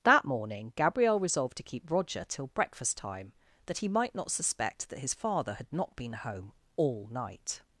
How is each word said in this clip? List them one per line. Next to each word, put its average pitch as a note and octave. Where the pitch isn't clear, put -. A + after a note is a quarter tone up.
That C#4
morning G#2+
Gabrielle G#3+
resolved E3
to -
keep -
Roger E3
till C3+
breakfast -
time, G2
that -
he G#3+
might A3+
not -
suspect -
that -
his C3
father D#3+
had -
not E3
been A#2
home G#2
all B2
night. A#2